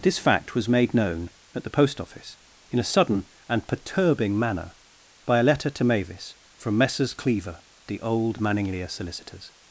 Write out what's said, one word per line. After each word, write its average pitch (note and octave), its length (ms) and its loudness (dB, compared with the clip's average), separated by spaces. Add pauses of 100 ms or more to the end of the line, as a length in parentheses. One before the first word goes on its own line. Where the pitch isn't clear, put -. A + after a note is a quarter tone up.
This - 160 2
fact - 380 2
was A2 120 0
made B2 280 4
known F2 340 0 (240)
at G2 100 -8
the A2 60 -8
post C#3+ 320 2
office - 360 -14 (340)
in A#2+ 80 0
a - 140 -2
sudden G#2 340 2 (200)
and A#2 200 -2
perturbing C3+ 720 0
manner G2 360 -4 (540)
by A#2+ 120 4
a A#2 40 4
letter C#3+ 260 2
to - 140 -2
Mavis G2 520 0 (220)
from G#2+ 200 -2
Messrs C3 360 2
Cleaver, G2 460 -2 (260)
the - 160 -8
Old A2+ 400 0
Manninglea G2+ 480 -2
solicitors. - 600 -12 (180)